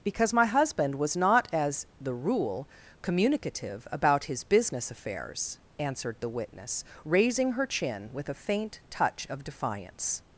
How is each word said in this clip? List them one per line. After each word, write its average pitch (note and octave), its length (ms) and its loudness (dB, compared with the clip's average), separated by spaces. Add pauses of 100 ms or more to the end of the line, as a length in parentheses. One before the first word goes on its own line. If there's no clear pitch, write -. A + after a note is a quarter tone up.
"Because G#3+ 300 2
my A#3 140 6
husband G#3 480 2
was D3 200 -2
not F#3+ 380 4
as D3 320 0 (140)
the C3+ 160 -4
rule C3+ 520 -2 (360)
communicative F3 880 0
about C#3+ 320 4
his C3 200 -6
business G3+ 460 2
affairs," - 720 -8 (180)
answered C3 440 -4
the A#2+ 80 -4
witness, A2+ 540 -6 (200)
raising A#3 500 4
her C4 120 0
chin A2+ 500 -4
with C#3+ 160 -6
a - 60 -4
faint G#3 560 -4
touch - 380 -2
of C3+ 160 -8
defiance. G2+ 800 -6 (140)